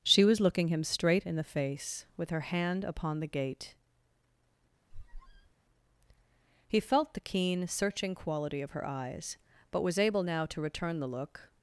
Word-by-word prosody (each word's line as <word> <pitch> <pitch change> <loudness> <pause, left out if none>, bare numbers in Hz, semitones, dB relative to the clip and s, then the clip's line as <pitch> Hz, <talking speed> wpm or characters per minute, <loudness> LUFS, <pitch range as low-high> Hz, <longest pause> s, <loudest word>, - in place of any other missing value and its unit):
She 200 - +10
was 220 +2 +7
looking 180 -3 +4
him 160 -1 +1
straight 170 +4 +3
in - - -3
the 155 - -1
face, 140 -2 -4
with 170 +1 -5
her 160 -1 -1
hand 175 +3 -1
upon 155 -6 -4
the 160 - -4
gate. 135 -3 -5 2.9
He 215 - +4
felt 290 +7 +2
the - - -6
keen, 180 -2 0
searching 200 +1 -1
quality 150 -4 -4
of 140 - -8
her - - -6
eyes, 130 -2 -6 0.3
but - - 0
was 180 +2 +1
able 205 -2 +4
now 165 -2 -1
to 155 - -7
return 165 +1 -3
the 135 - -3
look. 130 +4 -9
170 Hz, 160 wpm, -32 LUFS, 150-185 Hz, 2.9 s, She